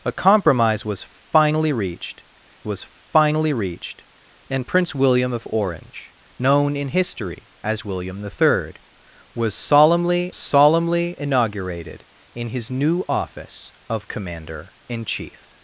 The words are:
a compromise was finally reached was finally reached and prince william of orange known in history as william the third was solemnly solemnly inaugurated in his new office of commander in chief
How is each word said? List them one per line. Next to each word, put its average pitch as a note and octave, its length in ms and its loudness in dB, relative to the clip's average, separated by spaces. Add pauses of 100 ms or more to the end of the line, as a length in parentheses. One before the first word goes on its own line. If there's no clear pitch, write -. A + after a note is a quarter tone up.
a - 80 -4
compromise B2+ 720 4
was G#2 200 -4
finally D#3 680 0
reached F#2+ 520 -4 (400)
was G#2 200 -4
finally D3+ 680 0
reached G2 520 -4 (460)
and C3 180 -4
prince F3+ 260 0
william B2+ 400 2
of A#2 160 -8
orange - 640 -4 (240)
known C#3+ 380 2
in C#3+ 140 -4
history A#2 580 -4 (160)
as G#2+ 220 -4
william F#2 360 -4
the G#2 80 -8
third G#2 500 0 (540)
was A2+ 200 0
solemnly F3 800 4
solemnly E3+ 840 2
inaugurated G#2 840 -2 (300)
in A#2+ 140 -6
his A#2 220 -4
new D3+ 380 0
office F2+ 640 -6 (160)
of A2 200 -4
commander E2 640 -8 (160)
in A#2 160 -6
chief - 400 -10 (180)